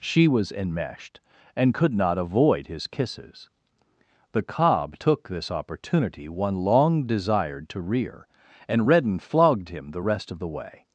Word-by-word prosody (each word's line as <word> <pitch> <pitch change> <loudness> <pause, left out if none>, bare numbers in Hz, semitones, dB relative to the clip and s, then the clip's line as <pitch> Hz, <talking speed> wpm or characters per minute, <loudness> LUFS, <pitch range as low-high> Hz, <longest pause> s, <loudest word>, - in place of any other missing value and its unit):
She 165 0 +5
was 115 - +1
enmeshed, 85 -4 -7 0.3
and 130 -1 +3
could 165 +2 +2
not 90 -2 +1
avoid 105 - +3
his - - -8
kisses. - - -8 0.8
The - - 0
cob 75 +1 +1
took 155 -2 +1
this 85 -3 -7
opportunity 75 +1 -3
one 95 +4 -3
long 140 - +4
desired 95 -10 -1
to 95 - -7
rear, 115 +7 -4 0.4
and 115 +1 +1
Reddin 130 - +4
flogged 150 - +3
him 75 -4 -11
the 90 - -7
rest 105 +1 -2
of 90 - -9
the 85 - -7
way. 75 - -11
100 Hz, 155 wpm, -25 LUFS, 85-130 Hz, 0.8 s, She